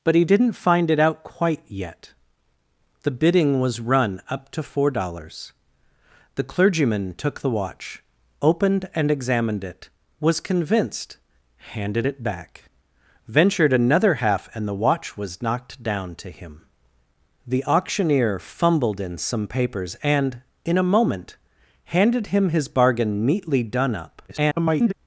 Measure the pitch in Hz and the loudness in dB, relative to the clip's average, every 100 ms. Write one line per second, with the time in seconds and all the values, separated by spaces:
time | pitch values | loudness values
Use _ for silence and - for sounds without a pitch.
0 | - 165 170 202 247 - 180 175 165 151 | 4 2 4 4 2 0 2 2 2 4
1 | 156 156 - - 170 156 _ 98 87 - | 2 2 -14 -4 -2 -2 _ -10 -10 -12
2 | - _ _ _ _ _ _ _ _ _ | -20 _ _ _ _ _ _ _ _ _
3 | 147 127 160 180 147 135 127 113 113 135 | -6 0 2 4 4 2 0 -2 0 2
4 | 110 92 - 135 - - 143 - 143 120 | 2 -4 -8 -10 -8 -10 -6 -2 0 0
5 | 92 85 78 - - _ _ _ _ _ | -6 -8 -14 -16 -18 _ _ _ _ _
6 | _ _ _ - 127 - 196 165 131 104 | _ _ _ -8 -6 2 2 4 0 0
7 | 95 87 147 - 135 110 95 - - - | -4 -6 -6 -4 -4 -2 -4 -10 -18 -18
8 | _ _ _ _ 147 165 196 196 190 156 | _ _ _ _ 0 2 2 0 -2 -2
9 | 156 147 127 120 113 104 92 - - _ | 0 0 0 0 0 -4 -6 -14 -20 _
10 | _ _ 151 165 - 180 151 220 123 - | _ _ -2 -2 -2 -2 2 0 0 -6
11 | - - _ _ _ _ - 113 101 110 | -14 -18 _ _ _ _ -12 -6 -2 -2
12 | 123 143 113 90 82 - _ _ _ _ | -2 -4 -6 -6 -12 -20 _ _ _ _
13 | _ _ - 117 190 - 151 127 120 160 | _ _ -2 2 2 4 2 4 4 4
14 | 208 131 113 98 - 113 104 98 113 165 | 2 2 0 0 -4 -8 -6 0 0 0
15 | - - 101 92 117 123 127 - 113 101 | -4 -8 -8 -6 -4 -4 -8 -10 -6 -4
16 | 92 82 95 82 85 76 _ _ _ _ | -6 -10 -14 -14 -16 -16 _ _ _ _
17 | _ _ _ _ - 127 143 160 - - | _ _ _ _ -4 -4 2 0 0 -2
18 | 175 139 117 95 - - 170 165 120 98 | 2 2 2 -2 -8 0 2 2 0 -2
19 | 92 85 - 110 104 127 123 101 90 - | -6 -6 -6 -4 -2 -2 -2 -2 -8 -6
20 | 147 147 139 123 _ _ - 180 185 208 | -2 0 -2 -6 _ _ -2 0 2 2
21 | 214 95 - - _ _ _ _ - 170 | 2 -2 -8 -20 _ _ _ _ -4 2
22 | 208 240 - 202 190 156 135 131 127 117 | 2 2 0 0 2 0 0 4 4 4
23 | 110 104 117 190 - 135 117 127 135 98 | 0 2 0 0 0 -2 0 -2 0 -2
24 | 82 - - - 151 165 165 156 233 - | -8 -18 -14 -2 0 0 0 2 0 0